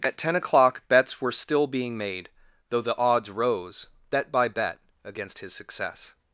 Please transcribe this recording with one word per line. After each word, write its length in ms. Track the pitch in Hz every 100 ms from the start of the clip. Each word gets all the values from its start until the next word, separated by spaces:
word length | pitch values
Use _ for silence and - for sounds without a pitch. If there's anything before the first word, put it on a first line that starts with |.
At 140 | 131 -
ten 180 | 160
o'clock 460 | 175 - 147 127 - _
bets 340 | 127 131 -
were 100 | 127
still 360 | - - 147 143
being 280 | 131 123
made, 340 | 113 101 92 87 _ - _ _
though 120 | 120
the 160 | 117 110
odds 320 | 120 120 104
rose, 580 | 101 123 104 90 - - _ _
bet 220 | 139 -
by 160 | 127 120
bet, 320 | 110 98 - _ _
against 360 | 101 101 98 -
his 160 | 95
success. 600 | - 104 - 95 - - _ _